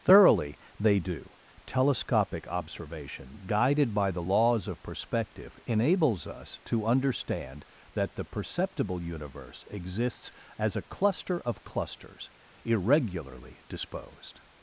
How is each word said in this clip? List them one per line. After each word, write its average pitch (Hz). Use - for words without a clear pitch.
Thoroughly, 131
they 104
do. 82
Telescopic 127
observation, 76
guided 120
by 101
the 87
laws 107
of 87
perspective, -
enables 120
us -
to 110
understand 110
that 101
the 90
perceptible 98
Universe 73
exists 101
as 107
a 98
cluster -
of -
clusters, -
irregularly 90
disposed. -